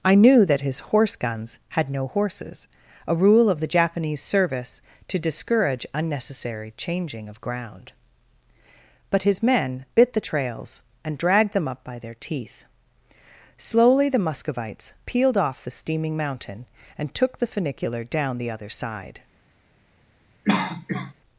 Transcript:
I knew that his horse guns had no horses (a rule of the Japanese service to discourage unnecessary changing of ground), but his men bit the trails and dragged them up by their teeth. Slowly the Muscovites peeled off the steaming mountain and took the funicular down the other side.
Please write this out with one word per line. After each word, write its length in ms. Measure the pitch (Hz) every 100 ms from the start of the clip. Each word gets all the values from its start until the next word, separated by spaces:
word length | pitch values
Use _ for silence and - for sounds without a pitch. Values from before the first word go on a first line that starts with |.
I 120 | 180
knew 300 | 196 226 269
that 160 | 180 143
his 180 | 139 127
horse 360 | - 214 214
guns 440 | - 120 113 113 - _
had 180 | - 135
no 200 | 139 131
horses 600 | 202 208 - - - - _ _ - -
(a 60 |
rule 380 | 165 196 220 226
of 80 | 156
the 80 | 151
Japanese 520 | 175 170 - 160 151
service 600 | - 196 175 131 123 - _ _ -
to 120 | 180
discourage 640 | 156 147 - 233 165 127 -
unnecessary 800 | 151 160 139 - 139 120 110 110
changing 540 | - - 175 170 113 104
of 100 | 104
ground), 520 | 127 123 113 92 - _ _ _ _ _ _ _ _ _ _ _ _
but 100 | 196
his 220 | 202 196
men 420 | 240 247 131 127 -
bit 200 | - 247
the 80 | 220
trails 600 | - 151 127 120 - - _ _
and 140 | 156 147
dragged 340 | 175 202 214
them 140 | 196 143
up 160 | 127
by 160 | - 120
their 160 | 117
teeth. 480 | 117 - 147 110 - - _ _ _ _ _ - - - -
Slowly 520 | - 226 240 269 285
the 80 | 247
Muscovites 760 | 170 143 - 123 113 - - _
peeled 320 | - 240 262 214
off 260 | 143 131
the 60 | -
steaming 480 | - - 160 156 156
mountain 480 | 147 131 - 101 123 _ - -
and 160 | 147
took 240 | - 254 -
the 100 | 233
funicular 560 | - 160 - 123 117
down 360 | 117 160 139 123
the 120 | 120
other 200 | 110 101
side. 500 | - 120 107 - - _ _ _ _ _ _ _ _ _ _ _ _ - - - - - - - - _